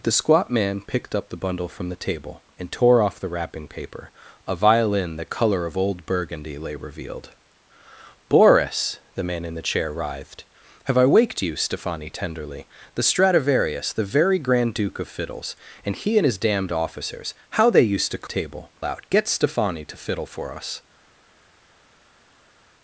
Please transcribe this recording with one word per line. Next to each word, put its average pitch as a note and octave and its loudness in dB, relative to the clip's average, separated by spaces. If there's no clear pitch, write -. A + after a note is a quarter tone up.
The A#2 2
squat - 4
man G2+ 0
picked - -6
up G2+ -4
the F2+ -10
bundle F2 -4
from F2+ -8
the F2+ -6
table D2+ -6
and F2 -10
tore B2 6
off G2 -2
the F#2 -6
wrapping E2 -6
paper. - -12
A F#2 -2
violin G2+ 4
the E2 -6
colour G2 0
of D#2+ -4
old F#2+ -2
Burgundy D#2 -4
lay D2+ -6
revealed. D2 -12
"Boris!" C#3 2
The G2 -6
man F2 -4
in E2 -8
the E2 -8
chair D#2 -4
writhed. D2 -8
"Have B2 2
I B2+ 6
waked G#3 4
you, D#2+ -2
Stefani?" E2 -4
tenderly. D#2 -8
"The - -2
Stradivarius C3 2
the A2 0
very E3 2
grand B2 2
duke G2+ -2
of F2 -6
fiddles! - -8
And G2 0
he A3 2
and F#3+ 6
his A2+ 2
damned G2 0
officers, - -4
how A3+ 6
they B2+ 6
used - -2
to - -8
table D2 -6
out - -6
'Get G#3+ 2
Stefani G2 0
to - -16
fiddle D#2+ -4
for C#2 -8
us!' - -12